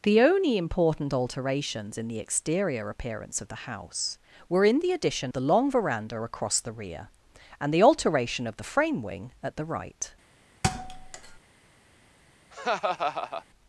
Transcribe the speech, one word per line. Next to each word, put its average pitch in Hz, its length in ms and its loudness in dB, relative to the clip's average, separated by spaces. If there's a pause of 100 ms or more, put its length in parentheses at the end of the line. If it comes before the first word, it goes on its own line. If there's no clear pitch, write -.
The 208 160 6
only 320 380 6
important 160 560 0
alterations 127 800 -4
in 113 120 -6
the 113 100 -6
exterior 147 720 -2
appearance 107 500 -8
of 104 100 -10
the - 200 -14
house - 480 -8 (320)
were 185 160 4
in 233 140 6
the 359 140 2
addition 147 400 -2
the 131 80 -2
long 208 300 4
veranda 120 520 -2
across - 380 -2
the 113 140 -6
rear 92 340 -10 (540)
and 143 120 0
the 170 100 8
alteration 147 640 4
of 110 100 -8
the - 80 -10
frame 294 360 0
wing 98 300 -8 (100)
at 123 140 -6
the 151 100 -6
right. 123 460 -10 (3500)